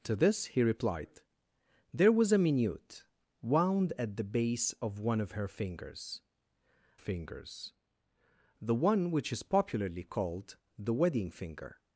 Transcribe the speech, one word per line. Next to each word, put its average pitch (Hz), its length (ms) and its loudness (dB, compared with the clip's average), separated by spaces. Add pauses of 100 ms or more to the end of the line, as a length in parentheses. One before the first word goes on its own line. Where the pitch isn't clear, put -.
To 110 120 0
this 170 300 2
he - 180 2
replied 104 580 0 (720)
"There 196 180 6
was 220 200 4
a 214 60 6
minute 135 680 0 (360)
wound 175 560 2
at 107 200 -4
the 110 60 -4
base 117 580 -2
of 104 180 -4
one 110 220 0
of 101 120 -4
her 104 140 -4
fingers - 760 -8 (720)
fingers, - 800 -8 (880)
the 113 140 0
one 175 360 2
which 147 220 -2
is 113 100 -6
popularly 101 600 -2
called 92 540 -6 (220)
the 107 140 -2
wedding 123 380 0
finger." - 460 -12 (180)